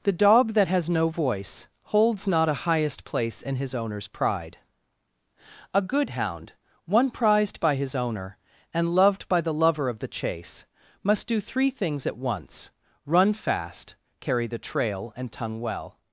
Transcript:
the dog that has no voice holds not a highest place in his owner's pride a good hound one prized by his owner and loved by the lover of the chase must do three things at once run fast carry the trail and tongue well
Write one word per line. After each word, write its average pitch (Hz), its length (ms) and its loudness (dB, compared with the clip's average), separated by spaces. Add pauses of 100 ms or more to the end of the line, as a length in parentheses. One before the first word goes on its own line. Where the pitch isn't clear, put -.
the 202 80 2
dog 214 440 6
that 202 120 6
has 170 220 0
no 165 200 2
voice 135 600 -2 (160)
holds 214 420 2
not 160 240 2
a 143 140 -2
highest 156 400 0
place 117 400 -4
in 135 140 -4
his 135 180 -4
owner's 110 320 -4
pride 92 520 -2 (1160)
a 196 60 4
good 240 300 0
hound 95 420 -4 (320)
one 233 260 2
prized 214 480 2
by 151 160 2
his 135 220 -2
owner 110 400 -4 (360)
and 170 220 0
loved 190 320 4
by 175 140 2
the 160 120 -2
lover 151 360 2
of 113 100 -4
the 131 80 -6
chase - 580 -8 (380)
must 208 240 0
do 220 140 0
three 262 280 0
things 156 380 -2
at - 100 -4
once 110 540 -6 (340)
run 180 280 4
fast - 640 -6 (240)
carry 120 260 -2
the 113 100 -6
trail 110 600 -4
and 123 160 -8
tongue 113 280 -6
well 95 380 -6 (140)